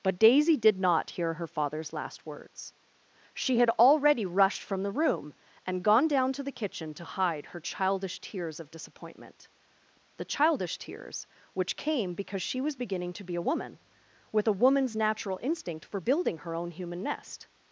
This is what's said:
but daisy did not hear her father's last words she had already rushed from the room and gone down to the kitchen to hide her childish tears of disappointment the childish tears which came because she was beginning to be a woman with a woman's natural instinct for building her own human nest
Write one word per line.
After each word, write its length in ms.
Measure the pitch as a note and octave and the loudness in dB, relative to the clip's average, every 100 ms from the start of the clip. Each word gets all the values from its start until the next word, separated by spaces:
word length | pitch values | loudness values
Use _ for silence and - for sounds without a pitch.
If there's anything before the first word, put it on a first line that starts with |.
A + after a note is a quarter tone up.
but 160 | F#3+ F3+ | -2 6
daisy 380 | A3 C4+ D4+ C#4+ | 8 8 4 6
did 220 | A3 F#3+ | 4 4
not 320 | F#3 E3 - | 2 2 0
hear 240 | - E3 | -2 -2
her 120 | D#3+ E3 | -2 -6
father's 460 | - D3 D#3 D#3 | -2 -2 -2 -6
last 320 | D#3 C3 - | -8 -8 -10
words 480 | D#3+ D3 - - - _ _ _ _ _ _ | -12 -12 -14 -16 -18 _ _ _ _ _ _
she 260 | - - B3 | -6 0 4
had 100 | A#3+ | 4
already 540 | - B3 D4+ D4 B3+ | 6 6 6 4 2
rushed 360 | F#3+ F3+ D4 - | 0 4 4 2
from 220 | - F#3+ | -4 -2
the 80 | G3 | -2
room 420 | G#3+ D#4+ E3 D3 - _ _ | 0 0 0 -6 -16 _ _
and 180 | - F#3 | -4 0
gone 240 | G3 A3 D#4 | 4 4 4
down 260 | C#4 C4 | 2 0
to 80 | C4+ | -2
the 100 | C4+ | -6
kitchen 400 | - G#3 - D#3 | -4 -6 -6 -8
to 120 | C#3+ | -8
hide 440 | E3+ - F#3 D#3 - | -10 -2 0 -2 -8
her 120 | F3 | -10
childish 600 | - - F#3+ G3 F#3 - | -10 -2 0 0 -4 -8
tears 400 | - F#3+ E3 D3+ | -8 -6 -6 -6
of 120 | D#3+ | -12
disappointment 760 | D#3+ - - E3+ - A#2 _ - _ _ _ _ _ _ - | -14 -16 -14 -14 -14 -18 _ -20 _ _ _ _ _ _ -12
the 80 | |
childish 540 | F3+ - D#4+ C4+ F3+ - | -8 2 2 2 -2 -6
tears 480 | - - - - - _ _ | -10 -12 -10 -12 -14 _ _
which 240 | - F3+ - | -4 -4 -2
came 380 | D4 D4+ F#3 | -2 0 -2
because 260 | F3 G3 G3 | -4 -6 -6
she 180 | - B3+ | -4 -2
was 160 | C#4+ | -4
beginning 380 | C4+ A#3 F#3 F3+ | -4 -4 -2 -4
to 100 | E3+ | -6
be 120 | F3+ | -6
a 60 | F3 | -2
woman 380 | F3+ D4 B2 D#3+ _ _ _ _ _ | 0 0 -4 -12 _ _ _ _ _
with 160 | G#3+ G#3 | 0 2
a 60 | |
woman's 420 | F#3+ B3+ C#4 C4 | 4 4 4 2
natural 460 | G#3+ G#3+ G#3+ G3+ F#3 | 0 0 0 -4 -4
instinct 420 | C4+ E4 - D#3+ | -2 -2 -4 -8
for 160 | - G3 | -6 -4
building 380 | E3 D4+ C#4+ D#3+ | 0 2 0 -2
her 160 | F3 | -4
own 160 | E3 F3 | -4 -4
human 320 | D#3+ F3 F3 | -6 -6 -4
nest 460 | A#3+ - - - - _ _ | -4 -6 -10 -18 -18 _ _